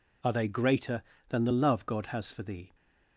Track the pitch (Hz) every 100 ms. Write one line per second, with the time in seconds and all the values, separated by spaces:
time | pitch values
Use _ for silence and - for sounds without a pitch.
0 | _ _ 127 113 110 101 127 135 - 117
1 | _ _ _ 123 117 123 147 113 - 110
2 | 104 117 - - 104 90 90 _ _ _
3 | _